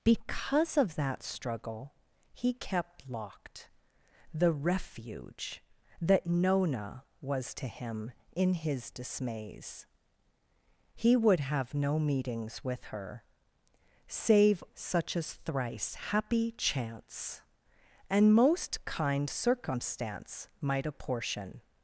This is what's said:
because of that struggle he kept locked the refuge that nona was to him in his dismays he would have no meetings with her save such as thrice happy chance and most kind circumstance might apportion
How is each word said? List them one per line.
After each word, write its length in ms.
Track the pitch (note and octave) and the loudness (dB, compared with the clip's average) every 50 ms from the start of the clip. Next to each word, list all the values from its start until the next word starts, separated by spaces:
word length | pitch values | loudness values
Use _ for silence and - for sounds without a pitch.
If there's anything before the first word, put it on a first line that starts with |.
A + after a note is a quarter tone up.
| _ | _
because 720 | A#3 A#3 - - - - - - - C#4 D4 E4 - - | 6 4 4 2 -4 -4 -4 -2 2 2 2 2 4 4
of 180 | D#4 B3 F3 - | 2 2 2 0
that 260 | - C#3+ C3+ C3 - | -2 -2 -2 -2 -4
struggle 720 | - - - - - B2+ A#2 A#2 - A#2+ A2+ A2 B2+ C#3+ _ _ _ _ _ _ _ _ - | -8 -12 -10 -6 -4 -4 -4 -4 -6 -8 -8 -8 -10 -12 _ _ _ _ _ _ _ _ -10
he 200 | - - B3 B3 | -2 -2 -2 -2
kept 540 | - - - G3 F3+ E3 _ _ - - | -2 -6 -2 -2 -2 -2 _ _ -18 -12
locked 640 | C3+ B2 A3 G#3+ G3+ - - _ - _ - - - _ _ _ _ _ _ _ _ _ - - - - | -8 -6 -6 -6 -8 -10 -18 _ -18 _ -18 -18 -18 _ _ _ _ _ _ _ _ _ -20 -18 -12 -2
the 180 | D3+ F3 E3+ | 2 2 2
refuge 1080 | D#3+ C#3+ C#3 E3 F#3 F#3 - - - - A2+ B2 G2 C#2 A#1+ - - - - - - - _ _ - _ _ _ - - | 2 2 0 0 0 0 -2 -4 -10 -12 -10 -10 -10 -10 -10 -12 -12 -10 -10 -10 -10 -12 _ _ -20 _ _ _ -8 -4
that 240 | E3+ D#3+ G3 - - | 4 4 4 4 4
nona 800 | E3 E3+ F3 F3+ F#3 F#3+ F#3+ F#3 E3 C3+ G#2+ G#2 G2 - B2+ - _ _ _ | 2 2 4 4 4 4 4 2 2 0 -2 -4 -6 -8 -10 -16 _ _ _
was 320 | - C3+ C#3 C3 B2 - - | -4 -2 -2 -2 -2 -6 -8
to 120 | - - | -6 -6
him 440 | A#2+ - - B2+ A#2 A2+ A2 G#2+ A#2+ - _ _ _ - | -6 -6 -6 -8 -6 -6 -6 -8 -8 -12 _ _ _ -2
in 200 | E3+ F#3 F#3 F#3 | 0 2 2 2
his 360 | D#3+ D#3 D#3 C#3+ B2+ - - | 0 0 -2 -2 -2 -4 -10
dismays 960 | - - B2 - - - C3 B2 A2+ A2 A2 G#2 - A2+ - - - - - _ _ _ _ _ _ _ _ _ _ _ _ _ _ _ _ _ _ _ _ _ _ | -12 -10 -10 -10 -6 -4 -4 -4 -4 -6 -8 -10 -12 -14 -14 -14 -16 -16 -20 _ _ _ _ _ _ _ _ _ _ _ _ _ _ _ _ _ _ _ _ _ _
he 200 | - - A#3 B3 | 0 4 4 4
would 260 | B3 A3 A3 F#3+ D#3 | 6 6 4 4 4
have 340 | C#3 C3 D3+ C#3 B2+ - - | 2 0 0 -2 -2 -2 -2
no 240 | C#3+ C#3+ C#3+ D3 D#3 | -2 0 2 2 2
meetings 640 | D3+ D3 C#3 C3+ B2+ B2+ A#2 A#2 A2+ A2 - - - | 2 2 0 0 -2 -2 -4 -4 -6 -8 -10 -6 -6
with 220 | B2+ B2+ - - | -6 -6 -6 -8
her 380 | - - G#2 G2 F#2 - A2 _ _ _ _ _ _ _ _ _ _ _ _ _ _ _ _ _ | -10 -8 -8 -8 -8 -10 -14 _ _ _ _ _ _ _ _ _ _ _ _ _ _ _ _ _
save 560 | - - - - - G#3+ G#3 G#3 G#3 G#3 - - - _ | -14 -12 -4 4 6 8 8 8 6 4 2 -4 -18 _
such 420 | - - - - E3+ D#3+ - - | -14 -8 0 0 0 0 0 -4
as 180 | F3 D#3+ - - - - | -4 -4 -6 -10 -10 -8
thrice 480 | - C#3 C3+ B2 A#2+ B2 G#2+ - - - - - - | -4 -2 -2 -4 -4 -6 -6 -8 -8 -8 -10 -8 -2
happy 420 | - G#3+ - - A#3 A3+ A3+ A3+ A3+ - | -2 -2 0 2 0 2 2 0 -4 -4
chance 840 | - - - C#3 A#2 A2+ A2+ - - _ - - - - - - _ _ _ _ _ _ _ _ _ _ - - - - | -4 -2 -2 -2 -4 -4 -8 -12 -14 _ -14 -12 -10 -10 -12 -14 _ _ _ _ _ _ _ _ _ _ -20 -20 -6 0
and 240 | F#3+ G3+ G#3 G#3+ G#3+ | 4 6 8 8 10
most 500 | A3+ B3 D4 E4+ - - - - - - | 8 8 6 6 2 -2 -8 -8 -10 -8
kind 460 | - - - D#3 C#3+ C#3 C#3 C#3+ C#3+ | -8 -4 0 0 2 2 0 0 -2
circumstance 1200 | - - - A#3+ B3+ B3 - - C3 B2 - - - - A#2+ G#2+ G#2 - - - - - - - _ _ | -4 -2 0 0 0 0 -2 -4 -4 -4 -4 -6 -6 -6 -6 -6 -6 -8 -12 -14 -16 -16 -16 -18 _ _
might 280 | C#3+ C#3 C#3 C3+ C3 D3+ | -2 -2 -2 0 -2 -4
apportion 720 | - _ - - B2+ A#2 - - - G#2+ G2 F#2 - A#2+ _ _ _ _ | -6 _ -4 -4 -2 -2 -2 -6 -6 -6 -8 -10 -12 -16 _ _ _ _